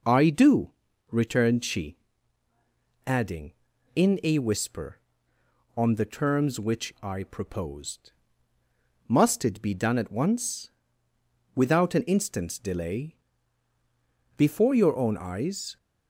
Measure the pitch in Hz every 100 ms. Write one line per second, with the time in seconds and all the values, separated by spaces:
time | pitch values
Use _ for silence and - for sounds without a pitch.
0 | - 127 160 147 285 226 - _ _ _
1 | _ 113 117 123 117 120 - 101 73 -
2 | _ _ _ _ _ _ _ _ _ _
3 | - 127 107 82 73 _ _ _ _ -
4 | 190 190 165 156 117 104 - - 71 -
5 | _ _ _ _ _ _ _ - 117 110
6 | 107 - 143 143 147 127 107 113 - _
7 | 101 95 92 - 98 107 80 73 73 -
8 | _ _ _ _ _ _ _ _ _ _
9 | - 123 233 - 120 95 104 92 117 123
10 | 101 104 165 240 - - - _ _ _
11 | _ _ _ _ _ - 127 160 180 170
12 | - 196 - - 87 - 98 87 85 107
13 | 151 _ _ _ _ _ _ _ _ _
14 | _ _ _ - 147 - 233 262 180 131
15 | 117 98 90 92 156 202 - - _ _